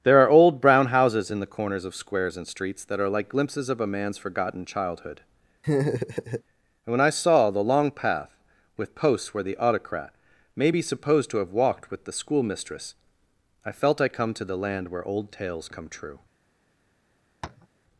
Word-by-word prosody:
There 135 +2 +9
are 130 - +8
old 160 -3 +8
brown 135 -1 +7
houses 125 -6 +3
in 105 -1 -5
the 100 - -9
corners 100 -3 -5
of 95 - -9
squares 90 -2 -4
and 85 -3 -12
streets 95 0 -8
that 100 - -5
are 100 -1 0
like 105 +1 -3
glimpses 140 0 -3
of 130 -3 -2
a 110 - -2
man's 100 0 -5
forgotten 90 0 -6
childhood; 90 -3 -7 1.6
and 115 - -9
when 125 +3 +2
I 150 +2 +6
saw 155 -9 +4
the 100 0 -1
long 140 +4 +2
path - - -4 0.4
with - - -8
posts - - 0
where 100 -2 -5
the 95 +1 -6
Autocrat 120 -1 -2 0.4
may 150 +5 +3
be 170 0 +1
supposed 145 -2 0
to - - -2
have 95 -2 -5
walked 120 +5 0
with - - -11
the - - -11
schoolmistress, 130 -10 -4 0.7
I - - -8
felt 145 +1 +1
I 135 - +4
come 115 -3 -4
to - - -8
the 95 -1 -6
land 95 -1 -5
where 90 0 -9
old 105 +1 -5
tales 85 -5 -9
come 80 -1 -15
true. - - -14
110 Hz, 180 wpm, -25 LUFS, 95-135 Hz, 1.6 s, There